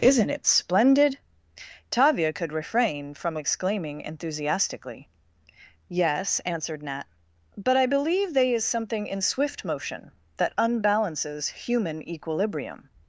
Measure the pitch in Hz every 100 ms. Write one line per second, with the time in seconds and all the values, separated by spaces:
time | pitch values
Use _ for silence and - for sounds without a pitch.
0 | 254 277 160 143 - - - 180 254 269
1 | 285 269 _ _ _ - - - _ -
2 | 285 233 156 156 160 156 151 233 226 147
3 | 143 147 175 160 147 - 185 208 156 147
4 | - 160 165 151 147 185 - 117 127 113
5 | - _ _ _ _ _ - _ _ 175
6 | 170 147 202 - - 170 - 151 147 139
7 | - _ _ _ _ - 226 262 254 277
8 | 285 370 392 269 254 233 - 233 220 220
9 | 208 196 - - 277 - 175 143 - -
10 | - _ _ - 180 - 226 240 208 214
11 | 196 156 147 147 - - - 240 180 156
12 | - 170 165 156 208 165 107 73 - _